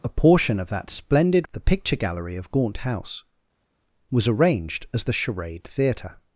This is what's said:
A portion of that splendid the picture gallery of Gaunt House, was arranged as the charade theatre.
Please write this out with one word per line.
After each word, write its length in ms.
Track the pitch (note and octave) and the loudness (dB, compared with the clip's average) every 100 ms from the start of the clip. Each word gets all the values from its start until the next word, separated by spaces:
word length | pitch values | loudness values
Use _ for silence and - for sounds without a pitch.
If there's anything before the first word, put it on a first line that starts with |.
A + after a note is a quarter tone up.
A 60 | - | -4
portion 500 | - D#3 F3 - G2+ | 4 6 6 4 -2
of 100 | F2+ | -2
that 200 | G2+ - | -6 -4
splendid 580 | - _ C#3+ F3 F3+ D#3+ | -6 _ 2 4 2 0
the 80 | - | 0
picture 380 | - F#3+ - C#3 | 2 2 0 -2
gallery 400 | G2 F2 E2+ F2+ | -2 -4 -8 -10
of 140 | F2+ | -4
Gaunt 260 | C3+ A#2 G2+ | -2 -2 -4
House, 460 | B2+ A2+ - - _ _ _ _ _ _ _ _ _ | -6 -6 -8 -16 _ _ _ _ _ _ _ _ _
was 160 | B2 A#2 | 0 2
arranged 600 | A2 E3+ A#2 E2 - - | 2 2 2 -6 -10 -6
as 100 | A#2+ | -6
the 80 | - | -4
charade 520 | - - F2+ E2+ E2 | -4 -4 -6 -10 -12
theatre. 540 | - - C3+ A2+ F2+ - _ | -10 -2 -2 -2 -8 -18 _